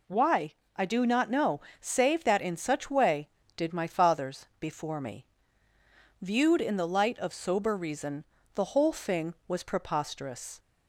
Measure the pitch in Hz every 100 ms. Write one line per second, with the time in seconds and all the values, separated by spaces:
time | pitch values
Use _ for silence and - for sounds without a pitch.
0 | _ 190 302 254 156 _ _ - 190 233
1 | 240 240 220 262 269 147 - - - -
2 | 254 320 247 202 180 170 - 285 - 277
3 | 220 147 151 _ _ - 165 175 165 -
4 | 175 151 131 - - _ 156 - 156 156
5 | 123 101 - _ _ _ _ _ _ _
6 | _ _ 185 226 311 330 226 202 170 190
7 | 214 - 170 - - 190 214 208 165 147
8 | 147 143 - _ _ - 190 277 311 -
9 | - 175 160 - - 180 - 185 - 156
10 | 147 - 139 120 - - _ _